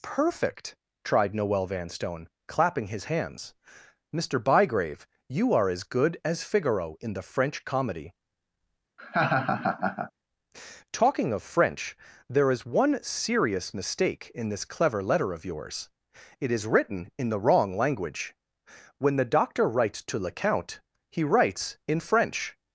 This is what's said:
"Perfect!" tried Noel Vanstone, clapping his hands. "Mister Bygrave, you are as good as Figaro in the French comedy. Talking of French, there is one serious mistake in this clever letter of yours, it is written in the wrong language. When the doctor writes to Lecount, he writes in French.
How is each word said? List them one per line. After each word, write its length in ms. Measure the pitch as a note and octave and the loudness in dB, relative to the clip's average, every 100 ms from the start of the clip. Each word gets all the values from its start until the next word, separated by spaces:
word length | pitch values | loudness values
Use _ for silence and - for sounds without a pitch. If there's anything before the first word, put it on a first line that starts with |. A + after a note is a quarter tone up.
"Perfect!" 720 | - - D#4+ - G2+ - - - _ _ | -4 0 0 2 -4 -4 -16 -16 _ _
tried 320 | - B2 G2+ | 0 2 2
Noel 320 | G#2 G#2 G2 F#2 | 0 0 0 0
Vanstone, 600 | F#2 E2+ - F#2+ E2+ - _ - | -4 -6 -6 -6 -6 -12 _ -6
clapping 400 | - E3+ F3 G2+ | 2 2 2 -6
his 160 | G#2+ - | -8 -4
hands. 420 | D#3+ F2 C2 - _ _ - - _ _ | -4 -4 -10 -18 _ _ -20 -20 _ _
"Mister 260 | D#3 D#3+ B2+ | -6 -2 0
Bygrave, 680 | G#2+ D#3+ G3 A2 E2 D2 - _ _ | 4 4 4 0 -2 -6 -14 _ _
you 240 | C3+ B3 | -2 2
are 160 | D3 F#2+ | 4 2
as 160 | F2+ | 0
good 340 | - B2 D#3 E3+ | -2 0 0 0
as 180 | D3+ E3 | -4 -4
Figaro 540 | - G#3+ D3 G#2 E2 D#2 | 0 0 2 -2 -4 -8
in 100 | A#2 | -8
the 100 | F#2+ | -8
French 440 | - - C3+ - - | -6 -2 -2 -2 -4
comedy. 480 | C3 B2+ E2 D2 _ _ _ _ _ _ _ _ _ - E3+ D3 C3+ - - - - F#2 - - _ _ _ _ - - - _ | -2 -2 -6 -12 _ _ _ _ _ _ _ _ _ -4 -2 0 0 0 -2 -2 -2 -4 -4 -10 _ _ _ _ -20 -20 -20 _
Talking 400 | - A#3+ C#4+ F3+ | 2 2 4 0
of 100 | G2+ | -2
French, 540 | - - C3+ D2 - - - - _ | 0 2 2 2 -10 -12 -20 -20 _
there 200 | B2+ C#3 | 2 4
is 160 | B2 A#2 | 2 0
one 380 | D3+ C#4+ C#4 | 2 2 0
serious 680 | - - - A#3 C3 F#2+ - | -4 -6 0 2 2 0 -4
mistake 580 | G2+ - - F#3 F2 - | -8 -8 0 0 0 -12
in 140 | - A2 | -6 -4
this 160 | G2+ | -4
clever 400 | - - E3 G#2+ | -8 -2 0 0
letter 300 | F#2+ E3 A2 | 0 0 0
of 100 | E2+ | -4
yours, 460 | F#2 D#2 B1+ - - _ _ - - _ | -6 -8 -8 -12 -12 _ _ -20 -20 _
it 120 | C3 | -2
is 140 | A#2 G#2+ | 0 4
written 460 | F#3 D4 F#2 F#2 - | 2 2 -6 -6 -4
in 100 | A#2+ | 0
the 120 | G#2+ | 2
wrong 360 | A2 E3+ G2+ F#2 | 4 4 4 0
language. 580 | C3+ C3 E2 - - _ _ _ _ - - _ | 0 0 -4 -6 -12 _ _ _ _ -20 -20 _
When 200 | C#3 C#3 | 0 2
the 80 | B2 | 2
doctor 420 | C#3+ G#3 - F#3+ | 2 2 2 2
writes 340 | A#2 A2 - | 4 0 -2
to 160 | - C3 | -6 -4
Lecount, 600 | F2+ - G3+ A#2+ - - _ _ _ | -4 -2 0 0 -4 -14 _ _ _
he 160 | - D3 | -4 2
writes 520 | A3 A#2+ - - - - | 4 4 0 -10 -10 -4
in 140 | D#3+ | -4
French. 580 | - A3 F3 - - - _ | 2 2 2 -4 -8 -12 _